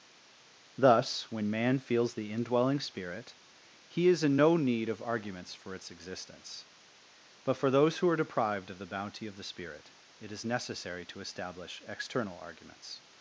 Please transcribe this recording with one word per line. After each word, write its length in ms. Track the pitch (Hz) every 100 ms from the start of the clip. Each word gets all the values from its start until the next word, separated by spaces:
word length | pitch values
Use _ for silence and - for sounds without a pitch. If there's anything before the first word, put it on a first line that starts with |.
| - - - - - - - -
Thus, 500 | 131 113 123 - -
when 200 | 110 104
man 300 | 107 123 135
feels 340 | - 117 120
the 180 | 117 104
indwelling 480 | 110 113 120 127 143
spirit, 540 | - - 90 92 127 - - - - - -
he 200 | - 180
is 160 | 170
in 120 | 147
no 220 | 139 151 170
need 320 | 131 117 110
of 140 | 104
arguments 540 | 117 117 104 92 87
for 200 | - 101
its 160 | 92 -
existence; 760 | 87 87 92 - 85 - - - - - - - - - -
but 140 | - 127
for 120 | 139
those 280 | 135 156 160
who 100 | 180
are 80 | 160
deprived 540 | 156 - 110 101 92
of 80 | 90
the 80 | 92
bounty 400 | 98 101 - 110
of 100 | 101
the 60 |
spirit, 480 | 92 - 85 76 - - - -
it 140 | 107
is 120 | 104
necessary 600 | 113 120 - 101 95 90 87
to 140 | 98
establish 640 | 95 - 90 90 87 - -
external 520 | 104 - 135 104 87
arguments. 600 | 85 82 78 80 - - - -